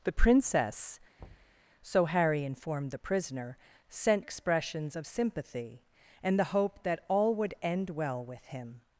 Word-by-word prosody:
The - - 0
Princess, 245 +4 +4 0.8
so 185 -3 +3
Harry 160 -4 +2
informed 140 +1 -5
the 135 - -7
prisoner, 130 -10 -4 0.3
sent 215 -3 +2
expressions 160 -5 -2
of 160 -3 -7
sympathy 130 - -5 0.4
and 190 +1 +2
the 195 -2 +2
hope 200 0 0
that 170 -3 -2
all 210 +4 +4
would 215 -2 -2
end 180 +2 -2
well 145 -6 -3
with 125 -1 -13
him. 120 -2 -12
165 Hz, 140 wpm, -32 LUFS, 135-195 Hz, 0.8 s, Princess